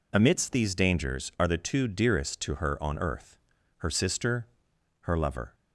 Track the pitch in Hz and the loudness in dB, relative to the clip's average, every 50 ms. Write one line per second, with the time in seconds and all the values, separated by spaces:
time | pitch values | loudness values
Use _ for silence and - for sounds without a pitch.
0 | _ _ - 98 107 139 180 - - - - 127 110 101 92 - 95 92 90 82 | _ _ 2 6 6 6 4 2 -2 -2 0 0 0 0 2 2 4 4 4 2
1 | - 65 65 65 - - _ - 87 85 85 82 - - - 139 131 117 92 95 | 0 -4 -4 -6 -8 -12 _ 0 2 2 2 0 -2 -2 -2 -2 -2 -2 0 0
2 | 110 123 107 76 69 - - _ - - 73 - - 73 71 - 76 76 73 - | 2 2 2 2 0 -4 -8 _ -6 -6 -4 -2 -2 -2 -2 -2 -4 -4 -2 -2
3 | 92 80 60 - - - - _ _ _ _ _ _ _ _ _ - 85 - - | -2 -4 -4 -6 -12 -20 -20 _ _ _ _ _ _ _ _ _ -4 -4 -2 0
4 | 98 95 - - - 120 120 120 113 _ _ _ _ _ _ _ _ _ _ _ | -2 -2 -2 -2 -2 -2 -2 -2 -6 _ _ _ _ _ _ _ _ _ _ _
5 | _ - 85 82 78 69 65 62 57 - _ _ _ _ | _ -2 0 0 0 -2 -2 -6 -10 -10 _ _ _ _